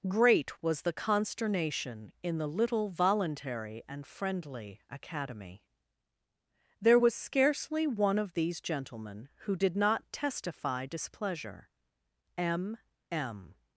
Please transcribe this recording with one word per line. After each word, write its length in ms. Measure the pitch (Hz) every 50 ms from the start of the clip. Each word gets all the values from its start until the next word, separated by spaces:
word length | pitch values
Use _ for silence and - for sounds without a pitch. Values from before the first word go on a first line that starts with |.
| -
Great 560 | 185 185 220 233 240 226 165 139 - - - -
was 180 | 165 160 -
the 120 | - 175 165
consternation 1160 | - - - 208 208 214 - - - 226 214 202 180 165 156 - - - 131 117 107 110 - _ _ -
in 160 | 175 165 160
the 80 | 156
little 420 | 147 151 190 233 233 240 220 214 202
voluntary 920 | 180 - 202 196 208 214 190 160 151 139 - 139 123 113 110 107 110 117 -
and 200 | - 139 143 139
friendly 720 | - - - 208 190 190 185 156 151 135 120 107 104 98 - _ _
Academy. 800 | 117 117 - - 170 151 143 123 120 104 101 90 90 101 _ _ _ _ _ _ _ _ _ _ _ _ _ _ _ _ _ _ _ _ _ _ _ _
"There 160 | 196 226 240
was 180 | 240 233 233 -
scarcely 720 | - - - - 269 262 294 277 - - - 311 311 320
one 320 | 302 240 196 208 196 196
of 140 | 208 214 185
these 300 | _ 170 160 170 170 -
gentlemen 680 | - - 160 139 135 - 123 110 110 107 101 104 120 - _ _
who 180 | - - 196
did 180 | 165 196 185 165
not 340 | 202 202 208 220 - - _ -
testify 720 | - - 285 - - - 180 156 _ - 139 127 127 131
displeasure: 840 | 135 - 160 - - - - 214 196 175 151 - 107 92 90 - _ _ _ _ _ _ _ _ _ _ _ _ _ _
M 400 | - 180 170 170 175 185 202 220 - _ _ _ _ _ _
M. 460 | 170 160 139 120 110 101 92 76 95 _ _ _ _